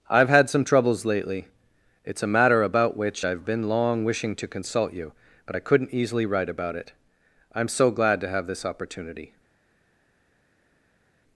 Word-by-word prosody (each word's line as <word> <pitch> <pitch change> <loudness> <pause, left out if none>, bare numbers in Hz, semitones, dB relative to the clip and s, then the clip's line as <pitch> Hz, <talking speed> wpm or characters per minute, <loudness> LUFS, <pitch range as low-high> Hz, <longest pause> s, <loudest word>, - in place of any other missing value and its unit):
I've 130 +3 +6
had 145 -2 +7
some 140 0 +1
troubles 120 -7 +3
lately. 95 -3 -3 0.6
It's - - -9
a 105 -1 -1
matter 120 -1 +6
about 115 +2 +1
which 105 -1 -4
I've 90 -1 -4
been 110 -1 -3
long 115 0 0
wishing 115 -2 -3
to - - -7
consult - - -4
you, 85 -4 -11 0.3
but - - -7
I - - -3
couldn't 135 -3 +1
easily 120 -2 -1
write 95 -3 -2
about 85 0 -6
it. 85 - -12 0.6
I'm 115 +1 -3
so 130 -1 +3
glad 110 -2 +2
to 100 - -5
have 95 -1 -4
this 95 - -7
opportunity - - -10
110 Hz, 165 wpm, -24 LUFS, 95-120 Hz, 0.6 s, had